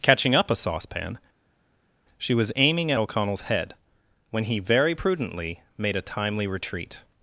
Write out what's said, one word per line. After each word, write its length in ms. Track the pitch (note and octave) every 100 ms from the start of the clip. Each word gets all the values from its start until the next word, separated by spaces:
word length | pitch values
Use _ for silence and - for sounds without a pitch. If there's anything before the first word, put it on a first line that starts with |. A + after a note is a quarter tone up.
Catching 320 | - C3 C3
up 160 | C#3 -
a 60 |
saucepan, 640 | A2+ F2+ D#2+ - - E2 - _ _ _ _ _ _ _ _ _ _
she 160 | -
was 160 | A#2+ G#2+ -
aiming 340 | C#3+ E3+ D#3+
at 100 | B2+
O'Connell's 440 | G#2+ A2+ G2+ G2
head, 320 | - G#2 E2 - _ _ _ _ _
when 140 | A2+
he 140 | A2 A2
very 380 | F#2 A#2 D#3
prudently 680 | D#3+ F#3+ F3+ G2+ F2 E2 E2 _ -
made 160 | G#2+
a 80 | G2
timely 440 | - - G#2 G#2+ G2+
retreat. 540 | F#2+ - F2+ F2+ - - _